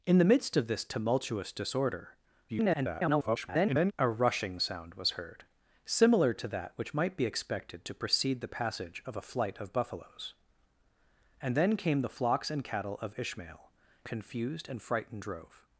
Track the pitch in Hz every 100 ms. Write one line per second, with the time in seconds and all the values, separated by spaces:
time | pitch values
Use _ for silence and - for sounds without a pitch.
0 | - 180 175 269 - 156 113 107 - 113
1 | 110 131 - 107 92 - 101 131 135 87
2 | - - _ _ _ 214 214 151 123 82
3 | 160 147 - - - 123 190 139 185 -
4 | 127 110 123 - 101 90 - 90 85 92
5 | 92 - 85 - - _ _ _ - -
6 | 226 226 135 113 110 101 87 - 113 147
7 | 180 185 117 - - 104 - 87 - 98
8 | 107 - 135 127 - - 117 - 85 -
9 | - 107 - 127 104 - 101 123 120 90
10 | - - - - _ _ _ _ _ _
11 | _ _ _ _ 135 123 185 220 170 143
12 | 120 - 120 131 - 151 - 107 101 101
13 | 104 - 123 - 85 - - _ _ _
14 | - 117 - 117 120 160 - 120 - 117
15 | - 110 104 85 82 - _